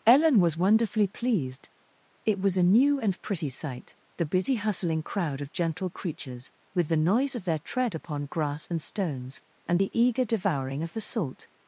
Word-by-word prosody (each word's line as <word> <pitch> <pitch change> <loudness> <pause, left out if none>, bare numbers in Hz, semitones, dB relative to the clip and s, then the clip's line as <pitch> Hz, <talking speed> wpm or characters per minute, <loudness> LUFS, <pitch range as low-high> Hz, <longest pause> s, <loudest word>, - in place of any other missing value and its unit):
Ellen 275 0 +7
was 170 -3 +3
wonderfully 215 +3 +3
pleased. 190 - -2 0.6
It 210 -3 +2
was 190 -1 +1
a 180 - +4
new 260 +10 +5
and 200 -6 -1
pretty 170 -8 -2
sight, 130 -1 -7 0.2
the 170 - +1
busy 185 - +1
hustling 185 -7 -1
crowd 155 -8 -2
of 140 0 -6
gentle 175 +1 -2
creatures, 130 -8 -6 0.2
with 175 -4 +1
the 165 - +1
noise 230 - +2
of 220 -6 -5
their 160 -3 0
tread 250 +7 -1
upon 150 -3 -4
grass 150 0 -3
and 170 -2 -2
stones, 140 - -4 0.2
and 175 +1 +2
the 195 +1 +1
eager 250 +1 +4
devouring 160 - -1
of 165 - -5
the 225 - -3
salt. 185 - -3
180 Hz, 180 wpm, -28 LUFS, 155-215 Hz, 0.6 s, Ellen